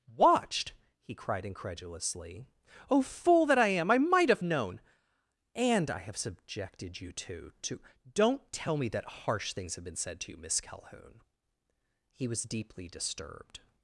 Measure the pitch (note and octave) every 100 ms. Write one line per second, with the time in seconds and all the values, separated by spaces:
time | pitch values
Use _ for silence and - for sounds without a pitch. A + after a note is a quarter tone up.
0 | - A#2 D#4 F4 - - - - _ _
1 | - A2+ - G2+ G2 F#2 G2+ E2+ F2+ E2
2 | - F2 F2 F2+ C3 _ _ - - C#4
3 | C4 - F4 E4+ D4+ B3+ G#3+ F#3 E3+ B3
4 | D#4 F#4 D#4+ G3+ F3 D3+ A#2 A2 _ _
5 | _ _ _ _ _ - B3 A3+ C#3+ E2+
6 | - G2 A#2 F2 - - F#2 - F2+ F2+
7 | F#2 - - E2+ D2 _ - C#3 - _
8 | B2+ G3+ A3 C4+ _ - - D3+ A#2 G#2
9 | - - - G#2+ - - F2 - F2 E2
10 | F2+ E2+ - D#2+ D#2+ - - - - -
11 | - A2+ _ _ _ _ _ _ _ _
12 | _ _ B2+ A2+ A2 A2+ G#2+ - F2 -
13 | - - D#2+ D#2+ - - _ _